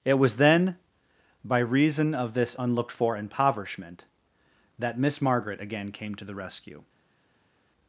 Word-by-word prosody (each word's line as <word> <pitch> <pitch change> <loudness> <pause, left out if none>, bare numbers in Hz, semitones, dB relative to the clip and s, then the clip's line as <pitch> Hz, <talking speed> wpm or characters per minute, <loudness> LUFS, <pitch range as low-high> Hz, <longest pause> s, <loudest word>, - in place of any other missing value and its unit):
It 135 +1 +4
was 135 -4 +3
then, 165 +6 +6 0.7
by 125 -1 +1
reason 150 +5 +2
of 120 -4 -4
this 120 0 -1
unlooked 120 -1 -2
for 115 -2 -1
impoverishment, 105 -6 -3 0.7
that 120 +1 -4
Miss 145 +2 +1
Margaret 120 -8 -1
again 100 -1 -8
came 105 0 -9
to 100 - -14
the 100 -1 -12
rescue. 95 -2 -12
120 Hz, 135 wpm, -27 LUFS, 105-135 Hz, 0.7 s, then